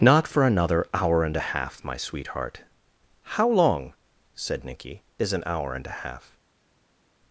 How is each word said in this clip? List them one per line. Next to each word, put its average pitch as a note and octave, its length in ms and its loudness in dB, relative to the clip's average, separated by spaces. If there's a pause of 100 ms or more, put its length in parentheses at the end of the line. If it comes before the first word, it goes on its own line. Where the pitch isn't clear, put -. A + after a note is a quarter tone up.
"Not D3 240 6
for C#3+ 160 2
another F2 520 2
hour E2+ 280 2
and D#2 140 -2
a - 20 0
half, C#2 460 -6
my B1+ 140 -6
sweetheart." - 640 -8 (600)
"How - 240 0
long," D#3 460 4 (420)
said C2+ 300 -6
Nicky, B1+ 380 -12 (160)
"is G2 160 -2
an F2 100 -4
hour D#2 300 -4
and - 120 -8
a - 40 -12
half?" - 420 -12 (1000)